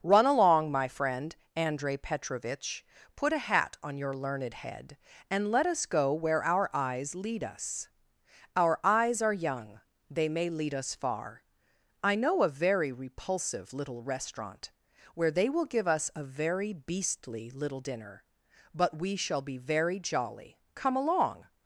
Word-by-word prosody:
Run 205 +6 +9
along, 175 - +7
my 135 -2 +1
friend, 135 +3 -3 0.2
Andrei 150 -4 -1
Petrovitch, 140 - -5 0.3
put 295 +1 +1
a 305 -5 0
hat - - +3
on 145 -1 -7
your 140 -1 -3
learned 135 -2 -4
head, - - -12 0.3
and 200 +2 0
let 255 +8 +5
us 345 -3 +1
go 145 -5 +2
where 160 +1 +1
our 185 +4 +3
eyes 130 +2 -2
lead 215 +5 -5
us. - - -5 0.7
Our 170 -3 +4
eyes 230 +4 +5
are 215 -1 +4
young 125 - -5 0.3
they 160 -2 +1
may 165 +2 -1
lead 155 -3 -3
us 135 -1 -3
far. - - -5 0.6
I 200 0 +5
know 300 - +3
a - - +5
very 165 +1 +2
repulsive 130 +7 -5
little 130 -4 -7
restaurant, 135 +1 -7 0.4
where 165 -1 +2
they 185 +7 +3
will 335 +6 +1
give 230 - -1
us 155 -1 +2
a 155 - -8
very 165 +9 -2
beastly 140 - -4
little 135 +1 -5
dinner; 110 -7 -10 0.5
but 175 -3 +1
we 190 +5 -2
shall 145 -7 -1
be 135 -2 -7
very 155 +8 +1
jolly. - - -4 0.2
Come 265 -1 0
along. 320 +7 +1
160 Hz, 155 wpm, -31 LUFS, 135-200 Hz, 0.7 s, Run